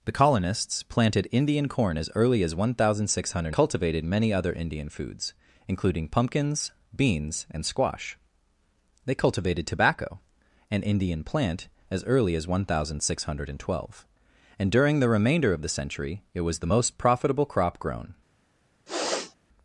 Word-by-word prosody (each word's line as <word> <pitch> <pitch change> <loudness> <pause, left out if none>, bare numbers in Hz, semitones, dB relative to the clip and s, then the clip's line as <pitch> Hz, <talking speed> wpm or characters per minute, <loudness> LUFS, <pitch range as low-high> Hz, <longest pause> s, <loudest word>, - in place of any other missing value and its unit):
The - - -3
colonists 115 -9 +3
planted 110 -5 +2
Indian 145 +3 +2
corn 115 -11 0
as 80 0 -4
early 115 +1 +4
as 80 -2 -1
one 105 +8 +1
thousand 105 -2 +2
six 90 -1 0
hundred 80 -4 -3
cultivated 80 +1 +1
many 105 +6 +1
other 90 -2 0
Indian 75 -3 -7
foods, - - -7 0.3
including 90 -4 -1
pumpkins, 145 - 0 0.2
beans, 80 - 0
and - - -8
squash. - - -2 0.9
They - - 0
cultivated 85 -3 0
tobacco - - +2 0.5
(an 100 -1 +1
Indian 95 -6 -1
plant) - - -2 0.2
as 95 -2 -3
early 120 -7 +3
as 80 +1 -3
one 90 +2 0
thousand 75 -3 -2
six - - 0
hundred 70 -1 -7
twelve, - - -6 0.5
and 95 -1 0
during 145 +4 +5
the 125 - +4
remainder 120 - +4
of 80 - -5
the 85 - -5
century 70 +6 -5
it 90 - -4
was 85 -1 -1
the 85 +1 -1
most 120 +2 +3
profitable 135 +4 +3
crop 90 -9 0
grown. - - -8
95 Hz, 155 wpm, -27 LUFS, 85-120 Hz, 0.9 s, during